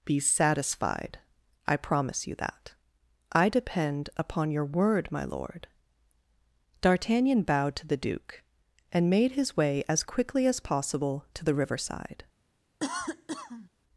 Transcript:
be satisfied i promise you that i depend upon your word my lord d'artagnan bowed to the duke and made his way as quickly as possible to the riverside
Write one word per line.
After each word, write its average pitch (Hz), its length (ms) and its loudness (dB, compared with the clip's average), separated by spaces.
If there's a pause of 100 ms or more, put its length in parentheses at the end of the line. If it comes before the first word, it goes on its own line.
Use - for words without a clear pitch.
be 143 160 0
satisfied - 1000 0 (480)
i 147 100 2
promise - 480 -2
you - 120 -8
that - 360 -8 (600)
i 175 160 6
depend 151 680 -2
upon 156 320 -2
your 147 160 0
word 185 460 0
my 147 140 -4
lord 67 420 -8 (1120)
d'artagnan 226 640 4
bowed 143 320 0
to - 120 -10
the 147 100 0
duke - 440 -6 (500)
and 175 200 4
made 240 220 4
his 269 220 -2
way 143 320 2
as 156 140 0
quickly 254 460 -2
as 254 160 2
possible 139 720 -2
to - 100 -14
the 156 100 2
riverside - 680 -4 (1700)